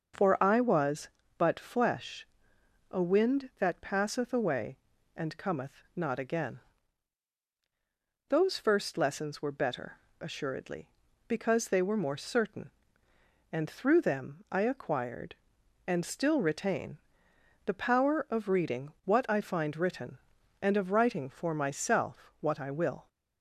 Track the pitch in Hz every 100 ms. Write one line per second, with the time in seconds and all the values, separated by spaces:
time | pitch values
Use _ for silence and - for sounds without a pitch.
0 | _ - 196 - 190 226 240 170 143 151
1 | - _ _ _ 165 - - 240 226 120
2 | - - - _ _ _ _ _ _ 190
3 | 175 202 233 277 262 _ 185 - - 196
4 | 208 - 247 247 202 131 107 139 _ _
5 | _ - 160 - 208 156 131 - _ -
6 | 160 127 131 165 131 127 _ _ _ _
7 | _ _ _ _ _ _ _ _ _ _
8 | _ _ _ 285 381 - - 208 - -
9 | 143 - 151 147 147 143 135 - - -
10 | _ _ 160 - 139 127 - 156 - _
11 | _ _ _ 226 - 226 - 190 185 214
12 | 143 147 - 233 214 - - _ _ _
13 | _ _ _ _ _ 160 156 - 254 330
14 | 190 135 131 151 - 185 220 269 - 143
15 | 123 117 170 - _ _ _ _ - 175
16 | 170 - 277 311 165 - 196 156 - 147
17 | _ _ _ _ _ _ - - - 247
18 | 277 311 - 226 208 190 151 123 143 _
19 | - 226 262 208 - 180 151 151 180 -
20 | 123 131 _ _ _ _ 196 208 185 208
21 | 240 175 135 - 170 156 139 139 - 214
22 | 110 - - _ 151 156 139 143 160 -
23 | - _ _ _